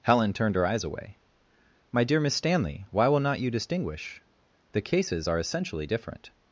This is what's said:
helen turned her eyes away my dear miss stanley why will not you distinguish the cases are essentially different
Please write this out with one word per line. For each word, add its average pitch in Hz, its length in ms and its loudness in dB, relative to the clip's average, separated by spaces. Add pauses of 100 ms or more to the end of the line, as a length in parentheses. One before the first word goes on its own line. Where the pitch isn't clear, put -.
helen 113 300 4
turned 107 220 0
her 90 100 4
eyes 107 180 -2
away - 340 -10 (760)
my 120 120 4
dear 147 160 4
miss 143 140 0
stanley 104 560 -2
why 113 180 4
will 143 120 4
not 139 200 -2
you 127 100 -2
distinguish 113 720 -6 (500)
the 104 80 0
cases 90 480 -2
are 82 120 2
essentially 85 480 -4
different - 440 -6 (200)